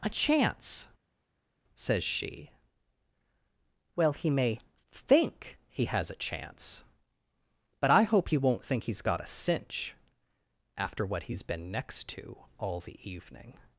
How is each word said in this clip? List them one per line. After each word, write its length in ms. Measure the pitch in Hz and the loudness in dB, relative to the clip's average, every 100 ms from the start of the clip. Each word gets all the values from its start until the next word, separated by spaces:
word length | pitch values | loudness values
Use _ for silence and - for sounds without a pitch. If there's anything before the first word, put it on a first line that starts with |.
"'A 60 | 220 | -2
chance!' 800 | - - 302 185 - - - - _ _ _ _ _ _ _ _ | 0 4 4 4 0 -2 -2 -4 _ _ _ _ _ _ _ _
says 300 | - - 98 | -4 0 2
she. 460 | - - - - 151 _ _ _ _ _ _ _ _ _ _ _ _ _ _ | 0 -2 -4 -10 -16 _ _ _ _ _ _ _ _ _ _ _ _ _ _
'Well, 180 | - 165 | 2 2
he 180 | - 160 | 2 0
may 280 | 139 123 117 - _ _ | 2 2 -2 -10 _ _
think 680 | - - 302 339 - - - _ | -20 4 6 6 -4 -20 -20 _
he 180 | - 117 | -2 0
has 240 | 107 85 | 0 -2
a 60 | - | -6
chance; 680 | - 80 - - - - - _ _ _ _ _ _ _ _ _ | -6 -6 -10 -6 -6 -6 -10 _ _ _ _ _ _ _ _ _
but 100 | 131 | 4
I 120 | 160 | 6
hope 280 | 220 208 - | 6 4 4
he 100 | 147 | 2
won't 260 | 131 117 | 2 2
think 200 | - 123 | 0 -2
he's 200 | - 101 | -2 -2
got 180 | 110 85 | -2 -2
a 60 | - | 0
cinch, 680 | - - 170 - - - - _ _ _ _ _ _ _ | 2 2 0 -4 -8 -8 -12 _ _ _ _ _ _ _
after 300 | - 95 - | -6 -6 -2
what 200 | 98 92 | -4 -4
he's 180 | - 98 | -4 -6
been 280 | - 82 87 | -6 -8 -6
next 380 | 107 - - - | -6 -6 -6 -6
to 360 | - - - - - | -12 -12 -16 -20 -8
all 240 | 101 87 | -6 -6
the 160 | - - 101 | -8 -14 -12
evening. 540 | 90 - - 117 - - | -12 -14 -18 -18 -20 -20